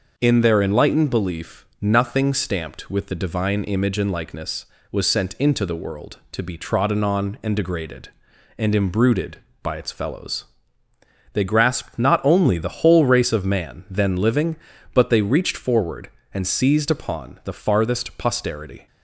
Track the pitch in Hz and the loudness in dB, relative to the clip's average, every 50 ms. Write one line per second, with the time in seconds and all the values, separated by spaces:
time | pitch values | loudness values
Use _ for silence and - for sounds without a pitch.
0 | _ _ _ _ 127 120 120 120 117 113 110 104 101 95 101 117 139 143 101 156 | _ _ _ _ 2 4 4 6 6 6 4 4 4 4 4 4 2 2 2 2
1 | 156 139 123 113 101 92 87 82 82 - - - _ _ _ _ 104 101 110 120 | 0 2 2 0 0 0 -4 -4 -8 -10 -14 -20 _ _ _ _ 0 2 2 2
2 | 127 - - 135 135 139 135 - - - 104 87 80 78 - - - - 98 101 | 2 2 0 0 0 0 0 -2 -4 -2 -4 -4 -4 -6 -10 -14 -10 -4 -4 -4
3 | 95 - 90 85 95 85 82 90 92 98 101 104 101 - 101 95 98 101 98 107 | -4 -4 -4 -4 -4 -4 -2 -2 0 0 0 -2 -2 -2 -2 0 0 0 0 -2
4 | 101 101 92 85 82 - - 80 78 - - - - _ _ _ _ _ - 101 | -2 -2 -2 -4 -6 -8 -10 -10 -10 -8 -10 -10 -12 _ _ _ _ _ -4 -2
5 | 95 - - 107 92 92 - - 135 147 143 - 104 85 85 82 82 85 78 73 | -2 0 0 0 -2 -2 -4 0 0 0 2 0 -2 -4 -4 -6 -6 -8 -10 -10
6 | 82 - - - _ _ - - 90 82 85 80 - - - 110 101 104 104 104 | -12 -14 -16 -20 _ _ -10 -10 -8 -8 -10 -10 -6 -2 -2 0 0 0 0 0
7 | 107 101 101 101 98 98 104 - - 110 104 104 92 92 90 82 82 73 - - | 0 0 -2 -2 -2 -4 -6 -6 -4 -2 -2 -2 -2 -2 -4 -6 -6 -8 -12 -16
8 | - - _ _ _ _ _ _ _ _ _ - 113 107 104 104 98 95 85 110 | -18 -20 _ _ _ _ _ _ _ _ _ -4 -2 0 2 2 0 0 2 4
9 | 120 127 113 95 78 76 - - _ _ _ _ _ 80 78 78 78 - - - | 4 4 4 2 -2 -6 -12 -20 _ _ _ _ _ -8 -8 -6 -10 -12 -8 -8
10 | 80 80 65 50 - - - - - _ _ _ _ _ _ _ _ _ _ _ | -8 -8 -6 -10 -10 -10 -10 -10 -12 _ _ _ _ _ _ _ _ _ _ _
11 | _ _ _ _ _ - _ 104 98 92 107 110 117 123 127 - - - _ - | _ _ _ _ _ -6 _ -2 0 2 4 4 4 4 0 -2 -10 -10 _ 0
12 | 117 135 165 - - 139 165 196 185 127 90 82 80 85 - - - 165 170 165 | 2 2 2 4 4 4 4 4 4 4 2 0 -2 -6 -6 2 4 6 6 6
13 | 151 127 127 123 120 - 113 104 92 98 101 95 82 69 62 90 92 - 95 98 | 6 6 4 4 4 2 0 -2 0 0 0 -2 -2 -6 -12 -16 -14 -6 -2 0
14 | 101 98 92 90 98 113 117 147 156 170 160 - - - - - - - - 127 | 0 0 2 2 0 2 2 2 -2 -2 -4 -8 -14 -20 -20 -20 -20 0 2 2
15 | 120 - 120 110 101 101 123 180 180 - - - - - 120 113 92 82 69 60 | 4 4 2 2 2 2 2 2 0 -2 -8 -6 -4 0 0 0 0 -2 -6 -10
16 | 64 - _ _ _ _ - 101 92 - - - 131 135 147 151 143 - 156 - | -14 -18 _ _ _ _ -6 -6 -4 -4 -2 0 2 2 2 2 0 -2 -4 -4
17 | - - 85 76 65 67 - - _ 95 92 - - 110 104 107 113 113 120 - | -2 -6 -6 -6 -8 -14 -18 -12 _ -10 -10 -6 -2 0 2 2 2 0 -2 -4
18 | - - - - - 120 - - - 87 78 73 76 69 - - - _ _ _ | -6 -12 -12 -4 -4 -4 -4 -4 -6 -8 -8 -8 -12 -14 -16 -18 -20 _ _ _